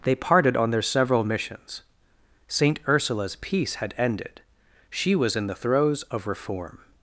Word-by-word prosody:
They 130 0 +3
parted 165 -2 +4
on 115 0 +2
their 115 -1 +1
several 130 -1 +2
missions. 110 0 -5 0.6
Saint 150 +1 +2
Ursula's 115 -9 +1
peace 190 -5 -2
had 105 -2 -6
ended. 120 -5 -3 0.5
She 195 +2 +1
was 120 - +1
in 105 -2 -2
the 95 - -5
throes 140 +8 +1
of 115 -6 -7
reform. 95 -4 -7
120 Hz, 155 wpm, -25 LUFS, 105-140 Hz, 0.6 s, parted